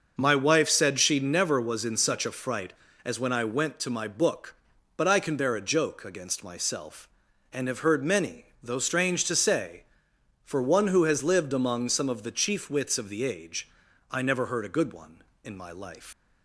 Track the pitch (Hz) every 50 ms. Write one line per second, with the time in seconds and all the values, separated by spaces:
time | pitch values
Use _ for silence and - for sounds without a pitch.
0 | _ _ _ - 131 143 143 139 131 147 160 160 151 - - - 160 143 135 127
1 | - - 151 139 135 139 147 175 190 165 147 127 117 117 117 107 117 117 110 107
2 | - - 127 - - 117 - - - 131 120 104 92 92 - _ - _ _ _
3 | _ 123 117 107 127 127 127 120 113 110 107 139 156 147 127 - - 131 120 113
4 | 110 107 98 107 165 151 - - - - - _ _ _ _ _ _ _ _ -
5 | 160 180 196 196 - 165 156 135 139 127 117 104 95 95 139 160 143 104 - -
6 | - 104 87 92 90 92 - - - 92 87 85 - - 123 95 80 80 - -
7 | - _ _ _ _ _ _ _ _ _ - 127 127 127 127 - - 160 160 139
8 | 131 160 196 202 165 101 82 - - _ _ _ - 120 120 135 117 - - 175
9 | 180 185 180 - - - 165 - - 220 190 127 98 85 87 87 - _ _ _
10 | _ _ _ _ _ _ _ _ _ - - 139 123 131 165 196 214 196 185 185
11 | 160 156 151 131 131 160 185 180 160 135 139 131 127 123 120 120 123 120 - -
12 | 139 135 123 110 104 117 110 - - - 208 180 - - 139 143 135 - - -
13 | 110 98 104 104 123 135 101 82 82 82 - - - _ _ _ _ _ _ _
14 | _ _ - 131 127 135 135 127 123 104 127 117 104 98 - 151 165 120 - 82
15 | 80 - - - - _ _ _ _ - 101 95 90 87 85 92 98 90 80 78
16 | - - - _ _ _ _ _